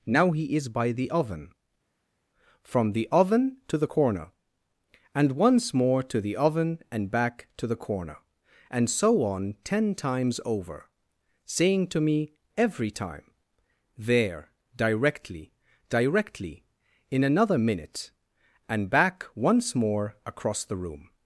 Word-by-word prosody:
Now 175 +1 +5
he 155 -2 -2
is 150 -4 -1
by 120 +1 -1
the 125 +1 -4
oven, 100 - -3 1.1
from 115 -5 0
the 115 +2 -2
oven 235 +8 +4
to 155 - 0
the 150 - +1
corner, 100 - 0 0.8
and 140 -1 +3
once 240 - +4
more 130 0 +3
to 130 -4 -3
the 105 +1 -4
oven 165 +3 +1
and 105 -5 -4
back 120 +1 -1
to 120 - -5
the 115 - -2
corner, 90 -10 -7 0.5
and 120 -2 +1
so 215 - +4
on 100 +1 -3
ten 205 0 0
times 130 -5 -2
over, 100 -6 -6 0.6
saying 185 +1 +2
to 170 -4 -1
me. 150 0 +1 0.2
every 185 - +1
time: - - -10 0.7
"There, 105 -9 0 0.2
directly, 110 - -1 0.4
directly, 120 - -1 0.4
in 130 0 +1
another 185 +8 +4
minute," 110 -9 -2 0.6
and 105 -4 -2
back 185 0 +4
once 240 +2 +2
more 105 -2 -1
across 105 0 -4
the 105 - -7
room. 85 -5 -11
125 Hz, 135 wpm, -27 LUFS, 105-165 Hz, 1.1 s, Now